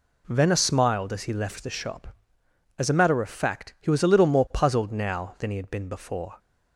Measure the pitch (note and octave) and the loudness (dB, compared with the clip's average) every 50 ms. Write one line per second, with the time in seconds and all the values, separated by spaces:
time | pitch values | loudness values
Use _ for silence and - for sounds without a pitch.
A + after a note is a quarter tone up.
0 | _ _ _ _ _ - A#2 B2+ D3 F3+ F#3 - - - D3 C3 B2+ A#2+ A2+ G2+ | _ _ _ _ _ -4 0 2 2 4 2 2 0 0 2 2 2 2 2 -2
1 | F#2+ G2 - - - - A2 G#2 G#2 F#2+ - - - B2+ - - - A2+ - - | -4 -6 -8 -8 -6 -6 -4 -4 -4 -6 -8 -10 -12 -10 -10 -8 -10 -10 -10 -12
2 | - - - _ _ _ _ _ _ _ _ _ _ _ _ - C3 - C#3+ E3 | -16 -18 -20 _ _ _ _ _ _ _ _ _ _ _ _ -4 -2 0 4 4
3 | F3+ E3+ D3+ B2 G#2+ - - - - A#2 F#2 - - - - _ - E3 D3+ C#3+ | 4 4 4 2 -2 -6 -6 -4 -4 -4 -4 -6 -14 -20 -20 _ -2 0 0 2
4 | F3+ F3 G3 G3 F3+ D#3 C#3+ C3+ B2+ - - - D#3 C#3 A#2+ A#2+ G#2+ G2+ A2 G#2+ | 4 4 6 6 6 6 6 2 2 2 0 0 2 2 2 0 -2 -2 -4 -4
5 | G#2 G2+ F#2 F2 F2+ F2+ - _ - G#2+ G2+ G2 F#2+ - - G2+ G2 F#2 F#2+ - | -2 -2 -4 -4 -6 -10 -10 _ -6 -6 -6 -6 -8 -8 -8 -8 -8 -8 -10 -12
6 | - - - F2+ E2+ F2+ - - _ _ _ _ _ _ _ | -10 -10 -8 -8 -8 -10 -14 -20 _ _ _ _ _ _ _